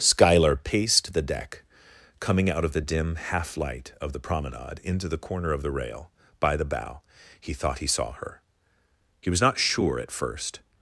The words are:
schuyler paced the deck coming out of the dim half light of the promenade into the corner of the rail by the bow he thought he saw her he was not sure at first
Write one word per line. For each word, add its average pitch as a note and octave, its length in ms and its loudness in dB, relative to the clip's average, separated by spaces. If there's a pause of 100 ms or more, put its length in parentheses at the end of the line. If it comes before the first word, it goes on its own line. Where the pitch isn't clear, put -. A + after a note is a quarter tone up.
schuyler F2 540 8
paced - 580 0
the E2 80 2
deck - 420 -8 (560)
coming F#2+ 300 2
out D#2 160 0
of - 80 -2
the D#2+ 80 0
dim D#2+ 380 -2
half E2+ 400 -4
light C2 420 -6
of C#2+ 140 -6
the D2 60 -8
promenade C#2+ 680 -6
into F#2 240 -2
the D#2 80 -2
corner F2 340 -4
of C#2+ 100 -2
the D2 100 -4
rail A#1+ 380 -6 (300)
by D2 160 2
the D#2 80 -2
bow B1+ 380 -6 (380)
he - 140 -8
thought C#2 260 -4
he C#2+ 80 -4
saw A#1+ 260 -2
her - 280 -12 (800)
he - 100 -2
was F2+ 120 2
not C3 160 4
sure D2+ 400 2
at - 140 -8
first - 480 -6 (220)